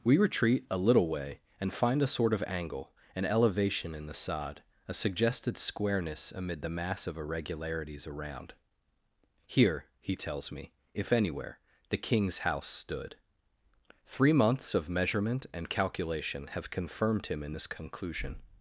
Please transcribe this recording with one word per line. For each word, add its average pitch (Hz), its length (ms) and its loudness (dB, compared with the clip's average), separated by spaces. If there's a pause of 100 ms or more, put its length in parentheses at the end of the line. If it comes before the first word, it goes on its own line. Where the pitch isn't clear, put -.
We 127 140 6
retreat 117 540 2
a 95 60 -2
little 98 300 6
way 71 340 -4 (180)
and 98 140 -2
find 127 280 2
a 139 60 4
sort 113 260 2
of 101 140 0
angle, 80 420 -4 (260)
an 95 80 -2
elevation 101 720 2
in 76 140 -8
the 76 80 -8
sod, 73 480 -4 (240)
a - 80 -4
suggested 110 640 0
squareness 95 720 -2
amid 90 320 -4
the 82 60 -4
mass 87 360 -4
of 80 120 -4
irregularities 80 920 -4
around. 73 480 -10 (880)
Here, 90 420 4 (120)
he - 160 -4
tells - 380 -6
me, - 180 -12 (240)
if 101 160 -4
anywhere, 104 480 0 (300)
the 104 80 0
king's 101 420 2
house 76 300 -2
stood. - 480 -6 (880)
Three 143 280 4
months 127 400 4
of 80 160 0
measurement 101 640 0
and 85 160 -6
calculation 80 840 -2
have - 180 -6
confirmed 107 560 0
him 76 160 -4
in 76 120 -6
this - 140 -2
conclusion. - 680 -6 (240)